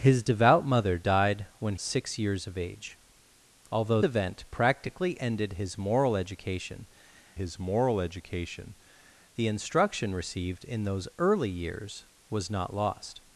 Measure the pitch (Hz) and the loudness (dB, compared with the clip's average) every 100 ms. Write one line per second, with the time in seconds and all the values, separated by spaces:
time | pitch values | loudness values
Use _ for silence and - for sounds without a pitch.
0 | 131 131 113 107 117 165 151 123 101 87 | 8 6 2 6 8 8 6 2 4 2
1 | 98 95 101 104 101 - 110 98 - 135 | 4 4 4 0 -6 -6 -4 -4 -4 -4
2 | - - 104 98 - 92 87 101 - - | -4 -4 -2 -2 -4 -6 -6 -8 -16 -18
3 | - _ _ _ _ _ - 110 110 110 | -20 _ _ _ _ _ -4 -2 2 4
4 | 156 117 92 98 - - 120 139 127 - | 4 2 -2 -4 -12 2 2 2 -6 -4
5 | 180 156 123 110 104 92 95 - 98 120 | -6 -2 -4 -2 -2 -4 -6 -4 0 2
6 | 139 101 92 98 - 92 - - 110 - | 2 2 -2 -6 -6 -6 -8 -14 -16 -20
7 | - - - - 92 - 92 107 127 107 | -20 -20 -16 -8 -8 -6 -2 2 2 2
8 | 87 87 - 90 85 - 92 - - - | -2 -6 -8 -6 -6 -10 -16 -18 -20 -20
9 | - - - - 113 104 - 160 202 - | -20 -20 -14 -2 -2 -2 0 2 2 0
10 | 110 92 - 95 90 90 - 113 101 98 | -4 -4 -4 -4 -4 -6 -6 -4 -2 -4
11 | 90 - 175 208 113 87 85 90 101 - | -6 -2 0 2 -2 -4 -6 -6 -12 -14
12 | - _ _ 107 92 101 87 101 104 - | -18 _ _ -6 -2 -4 -4 -2 -2 -2
13 | - - - | -14 -18 -20